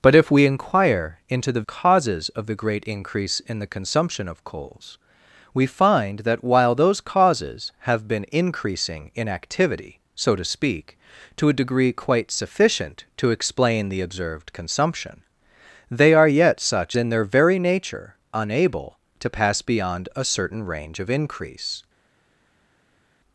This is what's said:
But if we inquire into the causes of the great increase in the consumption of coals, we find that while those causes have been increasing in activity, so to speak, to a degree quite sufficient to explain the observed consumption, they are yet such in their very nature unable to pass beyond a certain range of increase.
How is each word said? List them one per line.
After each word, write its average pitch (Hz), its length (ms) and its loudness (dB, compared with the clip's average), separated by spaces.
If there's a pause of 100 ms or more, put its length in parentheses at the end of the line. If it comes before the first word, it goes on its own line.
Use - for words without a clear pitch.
But 131 140 6
if 160 160 6
we 143 160 6
inquire 131 800 0
into 127 240 -2
the 120 100 -2
causes 120 680 0
of 107 160 -8
the 113 80 -4
great 104 300 -4
increase 101 560 -6
in 110 180 -8
the 101 80 -6
consumption 107 600 -4
of 82 180 -12
coals, - 520 -14 (560)
we 131 140 2
find 113 540 2
that 117 220 -2
while 123 320 4
those 180 260 2
causes 139 800 0
have 113 280 -2
been 107 240 -2
increasing 101 840 -4
in 113 140 -6
activity, - 720 -4 (140)
so 113 200 0
to 92 100 -4
speak, - 520 -4 (400)
to 151 140 4
a 135 80 0
degree 127 340 2
quite 117 380 -2
sufficient - 760 0 (140)
to 123 120 2
explain 113 600 0
the 95 100 -4
observed 87 520 -8
consumption, - 680 -4 (680)
they 147 240 6
are 156 140 8
yet 151 300 4
such - 380 -2
in 120 140 2
their 113 160 0
very 156 340 4
nature - 560 -4 (180)
unable 110 640 -2 (220)
to 151 100 -4
pass 104 320 0
beyond 92 540 -2
a 131 80 -6
certain 104 400 -4
range 80 340 -10
of 101 140 -6
increase. 127 720 -6 (1500)